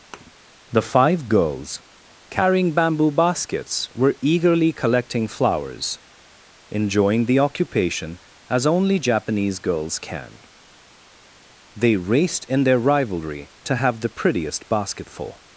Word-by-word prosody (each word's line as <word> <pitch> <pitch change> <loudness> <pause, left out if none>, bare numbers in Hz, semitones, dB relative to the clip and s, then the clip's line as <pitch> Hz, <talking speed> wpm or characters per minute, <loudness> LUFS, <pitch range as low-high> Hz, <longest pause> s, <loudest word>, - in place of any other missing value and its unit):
The 110 -1 +3
five 135 +1 +2
girls, 110 - 0 0.5
carrying 185 -3 +2
bamboo 160 -2 +2
baskets, 165 +3 0
were 135 +4 +2
eagerly 165 +1 +3
collecting 120 -1 0
flowers, 65 - -2 0.7
enjoying 105 +2 +1
the 125 +3 +3
occupation 90 - -1 0.3
as 125 +2 +1
only 190 +5 +3
Japanese 105 - -1
girls 80 -2 -2
can. - - -12 1.3
They 115 0 +3
raced 120 - 0
in 135 +1 +1
their 130 -1 +4
rivalry 90 - -1
to 135 - -1
have 125 -2 0
the 115 0 -3
prettiest - - -2
basketful. - - -5
125 Hz, 110 wpm, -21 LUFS, 105-155 Hz, 1.3 s, their